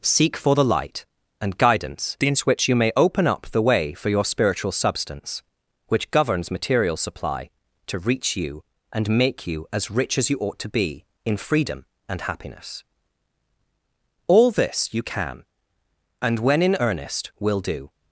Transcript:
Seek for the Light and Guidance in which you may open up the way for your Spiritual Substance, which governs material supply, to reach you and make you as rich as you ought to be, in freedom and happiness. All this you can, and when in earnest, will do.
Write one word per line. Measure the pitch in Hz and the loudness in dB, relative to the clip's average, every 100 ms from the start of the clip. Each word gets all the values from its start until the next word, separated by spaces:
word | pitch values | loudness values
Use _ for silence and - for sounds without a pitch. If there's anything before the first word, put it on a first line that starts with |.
Seek | - - 156 | 0 2 2
for | - 143 | 2 2
the | 139 | 4
Light | 135 80 67 - - _ _ _ | 4 2 -2 -12 -16 _ _ _
and | 101 - | -6 2
Guidance | 123 110 69 71 - - | 4 4 -2 -8 -10 -2
in | 139 139 | 0 2
which | - 123 - | 2 2 2
you | |
may | 123 113 127 | 2 4 4
open | 175 - 165 | 2 4 0
up | 101 - | 0 -2
the | 113 | 0
way | 117 110 76 | 2 2 0
for | 80 104 | -4 0
your | 101 | 0
Spiritual | 101 - 104 92 101 | 0 2 2 2 -4
Substance, | - 110 - - 71 - - _ _ _ _ _ | 0 -2 -2 -8 -10 -12 -14 _ _ _ _ _
which | 110 - | -2 2
governs | 151 123 90 85 | 2 2 0 -2
material | 90 - 127 95 82 | -6 0 2 2 0
supply, | - - 80 67 67 _ _ _ - | -6 -4 -4 -4 -8 _ _ _ -8
to | 95 | -4
reach | 101 131 - - | -2 -2 -2 -4
you | 76 76 _ _ _ | -6 -8 _ _ _
and | 113 107 | -4 0
make | 110 131 - - | 2 2 0 -8
you | 78 80 | -6 -6
as | 104 - | -6 -4
rich | 107 - - | -4 -2 -2
as | 120 | -2
you | 139 | -2
ought | 104 - | -4 -6
to | 107 | -6
be, | 117 87 69 _ _ - | -2 -2 -4 _ _ -4
in | 104 | -4
freedom | - 156 123 67 - _ - | 0 0 0 -6 -12 _ -8
and | 92 | -6
happiness. | - 85 82 - - - _ _ _ _ _ _ _ _ _ _ _ _ _ _ - | -6 -8 -12 -14 -16 -18 _ _ _ _ _ _ _ _ _ _ _ _ _ _ 4
All | 196 247 | 6 6
this | 208 104 - - | 4 0 -2 -4
you | 113 | -4
can, | - - 76 64 - _ _ _ _ _ _ _ | -4 -6 -6 -8 -18 _ _ _ _ _ _ _
and | 123 113 | -2 0
when | 120 151 | 2 4
in | 185 190 | 2 2
earnest, | 120 85 71 - - _ | 0 -2 -6 -10 -10 _
will | 104 101 | -2 -2
do. | 92 76 69 _ _ | -2 -6 -8 _ _